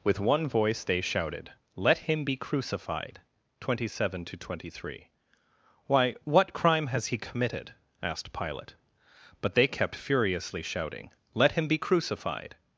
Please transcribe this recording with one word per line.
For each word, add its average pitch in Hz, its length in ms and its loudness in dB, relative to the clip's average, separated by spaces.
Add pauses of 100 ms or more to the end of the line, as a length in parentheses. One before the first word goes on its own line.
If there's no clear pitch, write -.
With 101 160 2
one 143 280 2
voice 113 360 2
they 90 180 0
shouted, 82 500 -4 (240)
"Let 120 340 2
him 156 140 0
be 135 120 -2
crucified!" - 840 -4 (380)
Twenty 120 360 -2
seven 92 300 -2
to - 120 -12
twenty 85 400 -8
three - 320 -10 (760)
"Why, 127 380 4
what 165 300 4
crime 160 340 2
has 123 200 -2
he 123 100 -2
committed?" - 580 -4 (260)
asked - 300 -6
Pilate. 73 440 -6 (680)
But - 140 -2
they 123 120 8
kept - 300 -2
furiously 92 680 0
shouting, 73 480 -6 (240)
"Let 131 180 6
him 160 140 0
be 156 120 2
crucified!" - 760 0 (220)